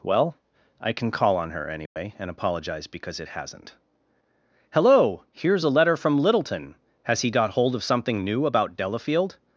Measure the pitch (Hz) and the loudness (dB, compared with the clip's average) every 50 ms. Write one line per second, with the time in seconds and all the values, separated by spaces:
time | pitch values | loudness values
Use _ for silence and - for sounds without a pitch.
0 | - 95 95 113 147 170 151 _ _ _ _ _ _ _ _ _ - 113 113 - | 0 2 2 2 2 0 -2 _ _ _ _ _ _ _ _ _ -6 -6 -4 -2
1 | 123 113 107 - - 104 95 87 82 82 82 82 76 76 78 78 78 - _ 80 | -4 -4 0 2 2 2 2 2 -2 -4 -6 -8 -8 -8 -8 -10 -10 -12 _ -10
2 | 90 107 - - 98 87 87 - - 95 87 85 80 87 80 78 76 - - 85 | -10 -10 -10 -10 -10 -10 -8 -4 -4 -2 -2 -4 -6 -8 -8 -8 -10 -12 -16 -14
3 | - 90 82 - 80 - - - 71 - - 50 50 - - _ _ _ _ _ | -12 -12 -10 -10 -12 -10 -10 -12 -12 -12 -14 -18 -20 -20 -20 _ _ _ _ _
4 | _ _ _ _ _ _ _ _ _ _ _ _ _ _ - 156 170 240 277 254 | _ _ _ _ _ _ _ _ _ _ _ _ _ _ 0 4 6 6 6 6
5 | 151 110 90 - _ _ _ - - 170 202 185 160 151 131 151 165 170 165 - | 6 4 0 -4 _ _ _ -2 0 2 2 2 2 2 4 4 4 4 2 2
6 | - 156 147 143 143 196 233 214 147 - 101 80 69 69 - _ _ _ _ _ | 2 2 2 4 4 4 2 2 0 -2 -6 -8 -8 -12 -18 _ _ _ _ _
7 | _ - 117 - - 120 110 123 113 104 - 127 123 131 123 110 - - 127 120 | _ -2 -2 0 0 0 2 2 0 2 0 0 0 0 0 -4 -2 0 -2 0
8 | 117 - 117 101 92 98 107 127 151 147 117 113 104 85 87 87 95 95 107 113 | 0 -2 -2 -2 -2 -2 -2 0 0 0 2 0 0 0 -4 -6 -4 -4 -4 -6
9 | - - 151 165 185 190 - _ _ _ _ | -4 -2 0 0 0 -2 -6 _ _ _ _